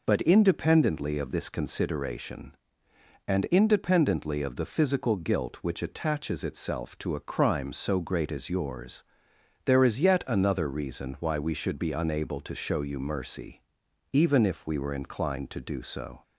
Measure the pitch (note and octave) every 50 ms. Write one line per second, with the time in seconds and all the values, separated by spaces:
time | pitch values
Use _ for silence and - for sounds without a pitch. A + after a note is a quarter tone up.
0 | _ - G#2+ G2 - D3+ F#3 A3 G#3 G3 F3 - - D#3+ D#3+ D#3+ C3+ G#2 D#2+ C#2+
1 | C#2+ D2 D2+ D2 C#2 C2+ D2 E2+ - - - F2+ D2+ C#2+ - - F#2+ D2+ D#2+ D2
2 | C#2 C2 A#1+ A#1 - - - - - C2 - _ _ _ _ _ _ _ _ _
3 | _ _ _ _ _ - G2 G2 - - E3+ F#3 G#3+ G#3 G#3+ G3+ - - F#3 F3
4 | D3+ A#2 F2+ D2+ - D#2 D2 D2 C#2+ C#2 B1+ - D#2 - - - D#3 B2+ C#3 C3
5 | - B2 G#2+ F#2 D#2+ A2 G#2+ D2+ B1+ A#1+ - - - F2 E2 - E2+ D#2+ _ -
6 | - D#3+ D3+ D3 - - F2 D2+ - D#2 - - - - D#2 B1 A#1+ - - _
7 | - F2 D#2 C#2+ _ - - - D3 A#2 F2 D2 C2+ C#2 C#2 - - - G2 F#2
8 | E2+ - F#2 E2+ D#2 - D2+ C#2 - - F2 F#2 D#2 C#2 B1+ B1 B1 B1+ - -
9 | _ _ _ _ _ _ _ _ _ _ _ _ _ - C3 C3 C3 B2 G#2 A#2+
10 | D3+ F#3+ F#3+ F3+ - - A#2+ G2 F#2+ G2+ F#2 F#2 D#2+ C#2 C2+ D2+ D2 C2+ B1 -
11 | C#2 C2 C#2 C#2+ E2+ D#2+ D#2 D2+ D2 E2 D#2 - - F#2+ D#2+ C#2+ E2+ D#2+ C#2+ D2+
12 | E2+ D#2+ D#2 D#2 D#2 D2 D2 C#2+ C#2+ - - - - - F#2 D2+ D2 C#2+ C#2 C2+
13 | C2+ D2 D2+ C#2 B1+ - - A#1+ B1 G#1+ - _ _ _ _ _ _ _ _ _
14 | _ _ - C#3 E3+ D3 C#3+ C3 A2 G2 E2+ - - D#2+ D#2 C#2+ C2+ C#2+ C#2+ C#2
15 | C#2 - - - F2 D2 C#2 C2+ C2+ - - - B1+ - D2+ C2 B1+ - - D2
16 | B1 G#1+ B1 - _ _ _